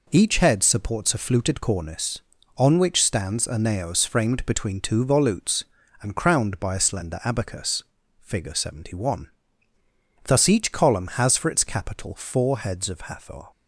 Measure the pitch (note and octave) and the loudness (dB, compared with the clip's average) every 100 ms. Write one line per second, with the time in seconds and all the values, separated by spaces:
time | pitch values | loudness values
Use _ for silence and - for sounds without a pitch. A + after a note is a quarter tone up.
0 | _ D#3 A3 - E3+ G2+ - A2 - A2+ | _ 4 4 6 4 4 2 2 -2 -2
1 | - - - B2 C#3 C#3+ - F#2+ D#2 D#2+ | -2 -4 2 2 2 -2 -2 -2 -4 -6
2 | - - _ _ _ - C3 E3+ F3+ - | -8 -8 _ _ _ 2 4 6 4 2
3 | - A#2 F#2+ A2+ - A#2 A2 G2+ E2+ F2 | 0 0 -2 -2 -2 0 0 0 -2 -2
4 | - A#2+ A2 B2+ - - G#2+ G2 - A2 | 0 0 0 0 0 -2 -2 -4 0 0
5 | C3 C#3+ C3+ F#2 - - - _ _ _ | 4 4 4 0 -4 -6 -6 _ _ _
6 | G#2 - F3 D#3+ G#2 F#2 G2 F#2+ - G2 | -8 0 2 4 0 -2 -4 0 -2 -2
7 | E2+ E2 A#2 A2+ - C#2+ - - _ _ | -8 -6 -4 -2 -4 -8 -6 -6 _ _
8 | _ _ - G2 D2+ C#2+ - D2 - F2+ | _ _ -8 -8 -4 -6 -6 -10 -12 -6
9 | B2 F#2 D#2 _ _ _ _ _ _ _ | -4 -4 -8 _ _ _ _ _ _ _
10 | _ _ - C3 - A3+ - - D#3 G2 | _ _ 2 4 6 2 0 4 4 4
11 | F2+ - B2+ - E3 - - G#2+ - - | -2 0 2 2 0 -2 -2 -4 -6 -10
12 | F2+ E2 - C3 B2+ C3 G#2 F2+ F#2+ F2 | -12 -12 -4 0 0 -2 -4 -6 -8 -8
13 | - - - C2+ - _ | -12 -14 -14 -18 -18 _